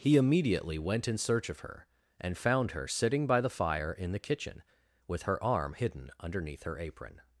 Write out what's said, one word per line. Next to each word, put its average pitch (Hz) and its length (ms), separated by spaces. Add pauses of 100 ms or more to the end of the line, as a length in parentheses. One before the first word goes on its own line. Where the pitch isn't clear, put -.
He 147 160
immediately 127 600
went 98 280
in 110 120
search 117 280
of - 120
her, - 260 (340)
and 90 160
found 120 360
her 67 160
sitting 143 400
by 123 120
the 123 120
fire 78 420
in 90 200
the 101 40
kitchen, - 460 (440)
with 85 160
her - 200
arm 87 320
hidden - 340 (100)
underneath 85 440
her 80 160
apron. 65 420 (200)